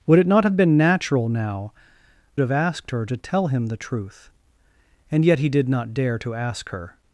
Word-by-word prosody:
Would 160 +2 +8
it 185 - +4
not 210 +4 +5
have 210 -3 +1
been 170 -6 +5
natural 155 -7 +2
now 105 -3 -5 0.7
have 135 -2 +1
asked 155 +3 -2
her 120 -3 -4
to 125 +4 -5
tell 185 - -2
him 125 -5 -2
the 110 0 -6
truth? 105 -6 -10 0.8
And 155 +1 +2
yet 170 -3 +5
he 150 +2 0
did 140 -2 +1
not 120 -4 -2
dare 125 -2 -2
to 115 +1 -8
ask 120 -4 -7
her. 90 -3 -12
130 Hz, 200 wpm, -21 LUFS, 115-160 Hz, 0.8 s, Would